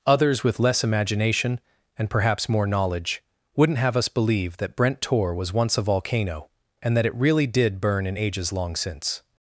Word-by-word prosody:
Others 140 -3 +4
with 125 -3 +1
less 125 +2 +3
imagination 110 +3 +1 0.4
and 110 -1 -3
perhaps 110 0 +1
more 110 -3 +2
knowledge 95 -4 -2 0.3
wouldn't 155 +1 +4
have 125 0 +1
us 120 - +3
believe 105 -7 -1
that 100 -2 -6
Brent 130 +2 +1
Tor 100 -9 0
was 90 +1 -5
once 115 -1 +2
a - - +2
volcano, 100 - -2 0.3
and 120 0 0
that 115 0 +3
it - - 0
really 150 +4 +3
did 115 -6 +1
burn 100 -2 0
in 95 +1 -5
ages 100 -3 -2
long 90 -3 -4
since. 80 -3 -3
110 Hz, 185 wpm, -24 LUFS, 95-125 Hz, 0.4 s, Others